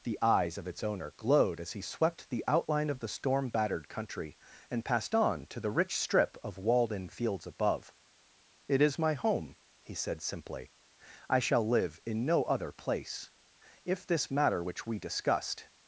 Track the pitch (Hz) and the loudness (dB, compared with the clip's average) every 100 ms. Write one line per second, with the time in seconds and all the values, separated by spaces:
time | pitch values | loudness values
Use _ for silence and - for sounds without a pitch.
0 | - 107 113 104 87 90 87 - 107 101 | -4 0 4 4 2 -2 -8 -4 -4 -4
1 | 76 - 113 147 107 82 85 104 - - | -8 -6 4 4 4 0 -6 -8 -10 0
2 | 160 - - 117 - 156 - 151 151 135 | 0 0 -6 -4 2 0 2 -2 0 -2
3 | 110 - 135 135 131 110 107 87 73 - | -6 -4 0 0 0 0 0 -2 -4 -8
4 | 110 - 78 - - - - 120 - 117 | -6 -6 -8 -10 -20 -20 -6 -6 0 -2
5 | - 220 165 82 71 - 107 123 185 - | 2 2 2 0 -6 -4 -2 0 0 -2
6 | - 185 101 - 107 90 98 123 117 101 | 2 4 2 -2 -10 -2 2 2 2 -2
7 | 92 - 117 95 90 - 107 73 - _ | -6 -2 -2 -2 -6 0 2 2 -4 _
8 | _ _ _ _ _ _ - 135 147 139 | _ _ _ _ _ _ 0 4 4 4
9 | 160 147 226 139 73 - _ _ - 95 | -2 0 0 0 -4 -14 _ _ -12 -6
10 | - 80 - 87 - 69 67 _ _ _ | -4 -4 -4 -8 -8 -10 -10 _ _ _
11 | - - - 131 - 127 110 120 90 78 | -20 -20 0 0 4 2 4 4 2 -4
12 | - 110 131 170 - 127 80 - - 101 | -6 -2 2 2 2 -2 -2 -6 -4 -4
13 | - - - _ _ _ - - - 185 | -4 -12 -12 _ _ _ -20 -12 -4 -4
14 | - 165 - 139 139 92 87 - - 107 | 0 -2 0 2 2 2 -2 -4 -6 -4
15 | 85 - - 104 - - - _ | -4 -2 2 0 0 -10 -14 _